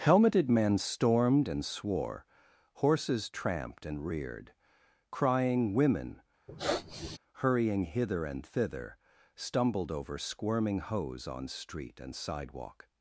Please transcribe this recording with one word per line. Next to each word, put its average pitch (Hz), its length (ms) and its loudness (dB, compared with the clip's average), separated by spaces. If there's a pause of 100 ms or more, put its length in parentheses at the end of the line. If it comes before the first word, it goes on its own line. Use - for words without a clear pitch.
Helmeted 185 480 6
men 107 300 4
stormed 123 680 4
and 73 160 -2
swore; 67 640 -4 (480)
horses 139 560 0
tramped 73 560 -4
and 73 180 -6
reared; 67 480 -6 (600)
crying 127 640 2
women, 92 480 2 (1120)
hurrying 113 480 2
hither 92 420 -2
and 67 200 -8
thither, 71 520 -6 (360)
stumbled 107 560 -2
over 71 280 -6
squirming 107 640 -2
hose 71 460 -6
on 65 220 -8
street - 500 -12
and 67 160 -12
sidewalk. 67 760 -10 (100)